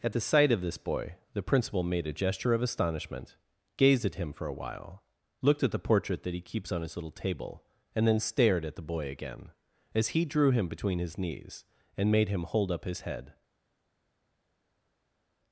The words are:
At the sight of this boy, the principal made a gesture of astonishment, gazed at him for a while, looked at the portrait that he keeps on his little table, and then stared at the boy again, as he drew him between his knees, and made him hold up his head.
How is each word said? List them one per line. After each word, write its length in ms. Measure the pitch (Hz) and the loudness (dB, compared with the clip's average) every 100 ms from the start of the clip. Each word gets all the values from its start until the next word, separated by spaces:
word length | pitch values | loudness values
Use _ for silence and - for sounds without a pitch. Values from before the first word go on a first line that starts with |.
At 120 | 117 | 0
the 80 | 113 | -2
sight 320 | - 151 147 | 2 4 6
of 80 | 107 | 4
this 160 | 87 - | 0 -4
boy, 380 | - 73 - - _ | -2 -2 -4 -12 _
the 100 | 104 | -6
principal 400 | - 131 - 98 | 2 2 2 -2
made 240 | 87 90 78 | 0 0 -2
a 60 | |
gesture 400 | 76 95 - 123 | -2 -2 0 0
of 100 | 117 | 0
astonishment, 720 | 123 - 85 80 - 64 64 _ _ _ _ | 0 -2 -2 -2 -6 -10 -12 _ _ _ _
gazed 300 | - 135 131 | 4 6 6
at 100 | 104 | 2
him 160 | 87 80 | -2 -6
for 160 | 71 78 | -4 -6
a 60 | |
while, 500 | 67 65 50 - 92 _ _ _ _ | -6 -8 -8 -12 -16 _ _ _ _
looked 220 | 131 151 | 2 2
at 100 | 120 | 0
the 60 | 104 | -2
portrait 440 | - 107 - 90 | 2 2 2 -4
that 100 | 90 | -4
he 60 | 87 | -6
keeps 320 | - 110 - | -6 -6 -4
on 120 | 90 | -4
his 120 | 82 | -4
little 160 | - 80 | -6 -10
table, 560 | - 95 78 50 - _ _ _ | -4 -4 -4 -8 -12 _ _ _
and 140 | 113 113 | 2 4
then 140 | 110 | 2
stared 420 | - - 117 90 | 0 4 4 4
at 140 | 78 - | -2 -8
the 40 | |
boy 280 | 78 82 71 | -4 -4 -4
again, 420 | 69 69 57 - _ _ _ _ | -6 -10 -10 -16 _ _ _ _
as 140 | 113 110 | -2 0
he 180 | 160 165 | 0 0
drew 240 | 151 143 | 4 4
him 180 | 123 90 | 4 0
between 300 | 85 104 90 | -2 -2 0
his 180 | 87 87 | -2 -4
knees, 480 | 90 58 - - _ _ _ - | -4 -4 -12 -18 _ _ _ -2
and 140 | 101 | 4
made 180 | 107 101 | 4 4
him 140 | 98 | 0
hold 280 | 85 110 95 | 0 0 0
up 140 | 85 | -2
his 160 | - 90 | -4 -6
head. 360 | 87 64 67 - _ _ _ _ _ _ _ _ _ _ _ _ _ _ _ _ _ _ _ _ _ | -6 -8 -10 -20 _ _ _ _ _ _ _ _ _ _ _ _ _ _ _ _ _ _ _ _ _